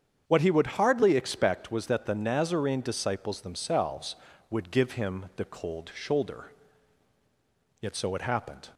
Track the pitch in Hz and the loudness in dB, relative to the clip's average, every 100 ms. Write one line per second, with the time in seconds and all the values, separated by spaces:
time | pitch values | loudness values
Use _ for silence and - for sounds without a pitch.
0 | _ _ _ 156 180 156 147 - 220 247 | _ _ _ 4 6 4 2 2 2 6
1 | 208 135 - - 107 90 - 113 - 117 | 6 4 0 0 0 0 -4 -6 -2 -2
2 | - 104 107 131 165 170 139 131 123 110 | -2 -2 0 0 0 0 0 -2 -4 -4
3 | 104 98 107 98 92 85 - 160 82 69 | -4 -4 -6 -8 -8 -10 0 0 0 -4
4 | - - - - _ 113 90 131 127 123 | -10 -12 -18 -20 _ -4 2 2 2 0
5 | 101 95 92 - 98 - 87 82 82 - | -2 -4 -10 -8 -8 -6 -6 -6 -10 -14
6 | - 147 107 58 - - _ _ _ _ | 0 0 0 -8 -16 -20 _ _ _ _
7 | _ _ _ _ _ _ _ _ 104 - | _ _ _ _ _ _ _ _ -8 -4
8 | 101 95 123 117 - 69 - | -2 -2 0 -2 -2 -16 -18